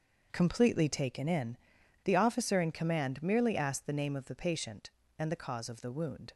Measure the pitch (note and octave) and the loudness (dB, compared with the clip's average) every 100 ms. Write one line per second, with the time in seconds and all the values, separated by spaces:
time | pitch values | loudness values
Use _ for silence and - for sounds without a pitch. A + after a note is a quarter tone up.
0 | _ _ _ - F3 - A#3+ - D3+ - | _ _ _ 2 2 6 4 6 0 0
1 | C3+ - C#3 F3 A#2 B2 _ _ _ _ | -4 -2 -2 0 -2 -8 _ _ _ _
2 | - F3+ A3+ B3 - G3 E3 - E3 E3 | 2 4 4 2 0 2 2 0 0 0
3 | C3+ C3+ E3+ A3+ A#3 G3 C#3+ C3+ - C#3+ | -2 -2 0 2 2 2 -2 -4 -4 -2
4 | C#3+ C#3 B2+ B2+ F3 D#3+ - G#2+ - _ | -2 -4 -8 -4 -2 -2 -6 -10 -16 _
5 | _ - D#3 E3+ - A#2+ A#2 A#2 B2 C3+ | _ -6 -4 -4 -6 -6 -6 -8 -8 -6
6 | D#3+ G#2 A#2 | -6 -8 -14